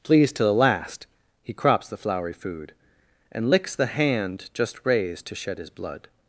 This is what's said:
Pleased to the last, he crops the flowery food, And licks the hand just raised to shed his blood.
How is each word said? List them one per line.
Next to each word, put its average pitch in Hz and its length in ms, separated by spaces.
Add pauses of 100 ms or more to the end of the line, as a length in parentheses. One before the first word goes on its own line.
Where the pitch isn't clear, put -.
Pleased 151 340
to 123 60
the 104 100
last, 110 520 (380)
he 113 100
crops - 340
the 104 100
flowery 90 360
food, 80 400 (580)
And 113 200
licks 185 260
the 135 100
hand 117 680
just - 320
raised 98 400
to - 100
shed - 220
his 82 120
blood. - 380 (200)